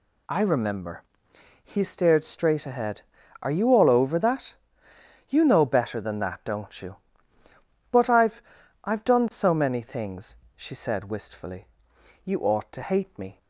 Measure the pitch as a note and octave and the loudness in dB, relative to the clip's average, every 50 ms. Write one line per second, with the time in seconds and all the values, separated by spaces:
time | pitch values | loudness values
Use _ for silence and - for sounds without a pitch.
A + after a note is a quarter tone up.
0 | _ _ _ _ _ - C#3 F3 G#3+ G3 E3 C3 A2 G#2 G2+ G2 F2 F2 E2+ - | _ _ _ _ _ -6 -2 -2 0 2 0 0 0 -2 -2 -4 -6 -10 -12 -12
1 | _ _ _ _ _ _ _ - _ _ _ _ _ - - G#3 F#3+ - - - | _ _ _ _ _ _ _ -20 _ _ _ _ _ -8 -4 -4 -2 -2 -2 0
2 | F3+ E3+ D#3+ D#3 D#3 - - - - D#3+ D#3 D3 - C#3+ B2+ C3 A2 G#2+ G#2 - | 4 4 4 4 2 -2 -4 0 0 0 0 0 -4 -8 -8 -6 -6 -6 -6 -8
3 | _ _ _ _ _ _ _ - - C3+ D3 F3 A3 B3+ C4 A3 F3+ C#3 B2 B2 | _ _ _ _ _ _ _ -8 -6 -4 -2 0 2 4 4 6 6 6 6 4
4 | C3 C3+ D#3 E3+ F3 A#3 C4 C4+ - - - _ _ _ _ _ _ - - - | 2 2 0 0 0 0 -2 -2 -8 -12 -14 _ _ _ _ _ _ -20 -20 -20
5 | - - _ _ _ _ - D4+ E4 D4 A3 E3 D3+ B2+ - B2 A#2 - - A#2 | -20 -20 _ _ _ _ 2 2 4 6 6 6 4 4 2 0 0 0 -6 -6
6 | G2 A2 G#2 G#2 G#2 F#2 F2 - _ A#2 G#2 G#2 G#2 - - - G2 F2+ F#2 _ | -4 -4 -4 -2 -4 -4 -4 -8 _ -6 -6 -6 -8 -12 -14 -14 -12 -14 -14 _
7 | _ _ _ _ _ _ _ _ _ - _ _ _ _ _ _ _ _ - A#3+ | _ _ _ _ _ _ _ _ _ -20 _ _ _ _ _ _ _ _ 2 2
8 | A#3+ B3 A#3+ A#3 A3+ A3 - - _ _ _ _ _ _ _ _ - G3 A3 G#3+ | 4 6 4 4 4 4 0 -8 _ _ _ _ _ _ _ _ -6 -6 -6 -2
9 | _ - B3 B3 A#3+ G#3+ - - - F#3+ E3 D#3 D3 C3 B2 A#2+ A#2 - - B2+ | _ 2 2 2 2 0 -2 0 2 2 2 2 0 0 -2 -4 -6 -8 -8 -8
10 | A2 G2 F#2 F2+ G2+ - - _ _ _ _ _ - - C#3+ - - C3 A2 F#2+ | -6 -6 -8 -12 -14 -16 -18 _ _ _ _ _ -14 -12 -10 -8 -4 -4 -4 -4
11 | G2+ G2 G#2+ G#2 - - - - - F2 F#2 F#2 - _ _ _ _ _ _ _ | -4 -6 -8 -8 -8 -10 -12 -14 -12 -12 -12 -14 -16 _ _ _ _ _ _ _
12 | _ _ _ _ _ F#3 G3 - - G2+ G#2+ G#2+ - _ - C3+ - - F#3+ G3 | _ _ _ _ _ -6 -6 0 0 0 0 0 -4 _ -14 -14 -6 -2 -2 -2
13 | F#3+ _ _ - F#2+ F#2+ F#2 _ _ | -2 _ _ -14 -14 -14 -14 _ _